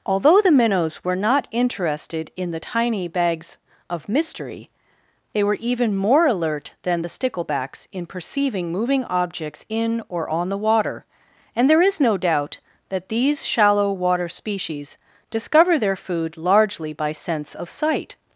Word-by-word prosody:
Although 280 - +6
the 380 -4 +4
minnows 195 - +3
were 180 0 0
not 225 +9 +2
interested 170 -9 -2
in 180 -2 -4
the 165 - -4
tiny 230 -1 -1
"bags 170 -1 -2 0.3
of 175 +1 -6
mystery," 305 +9 -3 0.6
they 210 - +1
were 205 +1 +2
even 235 -3 0
more 270 - +4
alert 160 - -2
than 175 -2 0
the 170 - -5
sticklebacks 165 - -4
in 180 -2 -6
perceiving 190 - -3
moving 250 +8 0
objects 175 -5 -3
in 230 +1 -1
or 170 -3 -4
on 170 +3 -1
the 195 - -2
water, 220 +1 0 0.5
and 245 +3 +4
there 315 +3 +6
is 390 -1 +3
no 235 -7 +4
doubt 165 -6 0 0.3
that 190 -1 -5
these 270 +6 +1
shallow 205 -2 +4
water 180 -2 0
species 165 -8 -6 0.3
discover 315 +9 +4
their 195 -4 0
food 165 -3 -4
largely 180 -2 +2
by 150 0 -2
sense 155 -1 -6
of - - -7
sight. 310 - -2
195 Hz, 155 wpm, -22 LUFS, 170-235 Hz, 0.6 s, Although